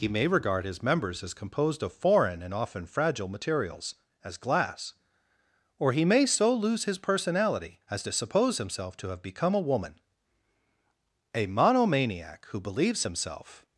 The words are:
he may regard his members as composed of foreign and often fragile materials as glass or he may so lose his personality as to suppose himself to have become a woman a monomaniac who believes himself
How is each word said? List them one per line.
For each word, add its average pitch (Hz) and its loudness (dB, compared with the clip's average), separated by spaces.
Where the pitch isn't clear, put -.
he 110 -2
may 107 2
regard 110 2
his 95 -6
members 117 0
as 90 -10
composed 147 -2
of - -4
foreign 123 2
and 90 -8
often 104 -6
fragile 147 -2
materials 98 -4
as 92 -10
glass - -2
or 135 2
he 156 2
may 240 6
so 226 4
lose 220 0
his 196 -2
personality 185 -2
as 104 -4
to 104 -6
suppose 196 2
himself 95 -6
to 98 -8
have 90 -6
become 165 0
a 208 2
woman 123 -2
a 113 2
monomaniac 123 2
who - -6
believes 120 0
himself - -8